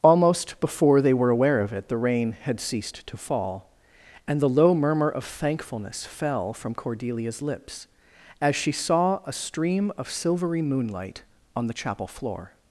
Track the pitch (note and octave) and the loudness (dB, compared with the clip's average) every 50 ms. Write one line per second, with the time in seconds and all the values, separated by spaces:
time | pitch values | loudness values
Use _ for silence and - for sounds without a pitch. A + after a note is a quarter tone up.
0 | - D#3 E3 F3 F3 E3+ F3 - - - - - - D3+ - - E3 C#3+ C#3 C#3 | 8 8 8 8 6 4 4 2 -4 -10 -4 -4 -4 -4 0 4 6 6 6 6
1 | C3+ C3+ C3 B2 B2 B2 A#2+ A#2 C3 C#3+ C#3+ A2+ G2+ G2+ A2 G2 G2 - B2 A2+ | 6 4 4 4 4 2 4 4 4 2 4 2 0 0 -4 -8 -4 -4 -4 0
2 | A#2+ B2 B2 A#2+ A#2 A2+ G#2+ - - C#3+ A#2+ A2 - - C3 A2 - - - - | 0 0 0 0 0 -2 -4 -6 -4 -4 -4 -4 -4 -6 -6 -6 -6 -8 -14 -14
3 | - - - - - - D3 A#2 F#2+ F#2+ F#2 F#2+ - _ _ _ _ _ _ _ | -14 -14 -14 -14 -6 -4 -4 -2 -2 -4 -6 -8 -12 _ _ _ _ _ _ _
4 | - - - - _ - D3 D3 C#3+ C3+ B2+ C#3+ D#3+ F3 F3+ D#3+ C#3+ D3 D#3 D#3 | -20 -20 -20 -16 _ -4 0 2 2 4 6 6 6 6 6 4 2 2 2 2
5 | D3+ D3+ - C3 - - - - D#3 D3 D#3 D#3 - - C3 A2 G2+ G2 - - | 2 0 0 -4 -8 -8 -8 -4 -2 -2 -2 -4 -6 -10 -10 -10 -8 -10 -10 -12
6 | - - - - D#3+ D3 C#3 A2+ F2+ G2+ A2+ - - A#2+ A#2 - - B2+ A#2 A2+ | -12 -12 -10 -6 -4 -2 -2 -2 -4 -4 -6 -8 -8 -8 -8 -6 -6 -8 -6 -6
7 | B2 A#2+ A#2+ A#2 A2+ A2+ A2+ - C#3+ D3 C3 - - - - - - _ _ _ | -6 -6 -4 -4 -4 -6 -6 -6 -6 -6 -6 -6 -10 -16 -16 -16 -18 _ _ _
8 | _ _ _ - - - - _ C#3+ D3 C#3+ - - D#3 C#3 - - - E3 E3 | _ _ _ -20 -20 -20 -8 _ 0 0 0 0 -2 -2 -2 -2 0 2 2 4
9 | F3 F#3 G3 F#3+ - D3 C3 - - - - D#3 D#3+ F3 F#3 G3 G3+ G3+ - - | 4 2 0 -2 -4 -10 -10 -8 -10 -8 -4 -2 0 0 0 0 0 -2 -4 -6
10 | C3+ - - - - E3+ F3 F3 F3+ E3+ E3+ E3 D#3+ C#3+ C3+ C3+ A#2+ A2 G2+ F2+ | -10 -8 -8 -2 0 0 0 0 0 -2 0 0 0 0 0 0 0 -2 -4 -6
11 | F#2+ F#2+ - - - _ _ _ _ _ _ B2+ A#2+ A2+ A2+ - - B2 G2+ - | -8 -10 -12 -16 -20 _ _ _ _ _ _ -4 -4 -4 -4 -4 -6 -6 -6 -6
12 | G2 - - - C#3 A#2 F#2+ F#2 F2+ - _ _ _ _ | -8 -10 -8 -8 -6 -6 -6 -6 -10 -14 _ _ _ _